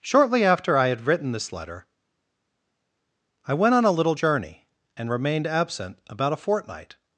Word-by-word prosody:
Shortly 255 Hz, -3 st, +4 dB
after 180 Hz, -6 st, +3 dB
I 130 Hz, -1 st, +4 dB
had 125 Hz, -2 st, -4 dB
written 150 Hz, -3 st, 0 dB
this 110 Hz, -2 st, -7 dB
letter, -, -, -13 dB, 1.6 s
I 135 Hz, -, -2 dB
went 225 Hz, -, +4 dB
on 245 Hz, -2 st, +4 dB
a 205 Hz, -, +6 dB
little 165 Hz, -2 st, +1 dB
journey, 150 Hz, -, -2 dB, 0.3 s
and 115 Hz, 0 st, -9 dB
remained 145 Hz, +6 st, -2 dB
absent 165 Hz, -, -4 dB
about 140 Hz, +3 st, -3 dB
a -, -, -6 dB
fortnight. 205 Hz, +6 st, -6 dB
155 Hz, 160 wpm, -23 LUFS, 135-185 Hz, 1.6 s, a